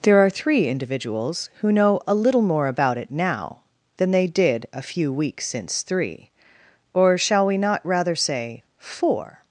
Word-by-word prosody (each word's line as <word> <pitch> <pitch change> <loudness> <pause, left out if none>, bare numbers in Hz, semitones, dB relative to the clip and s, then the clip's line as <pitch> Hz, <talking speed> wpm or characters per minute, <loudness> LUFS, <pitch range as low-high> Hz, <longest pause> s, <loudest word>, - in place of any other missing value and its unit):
There 205 -2 +7
are 195 -1 +7
three 245 - +1
individuals 130 +2 -5
who 210 -1 +1
know 205 -1 +4
a 200 - +3
little 245 +4 +3
more 155 -9 +1
about 130 -1 0
it 120 - -10
now 175 +6 -3 0.4
than 185 0 +1
they 185 0 +3
did 170 - +1
a 135 - -9
few 145 0 -3
weeks 145 -2 -4
since - - -4
three, - - -4 0.6
or 185 0 +5
shall 200 +1 +3
we 195 0 +1
not 205 +1 0
rather 175 0 0
say 120 -6 -2 0.2
four? - - -3
180 Hz, 170 wpm, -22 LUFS, 135-200 Hz, 0.6 s, There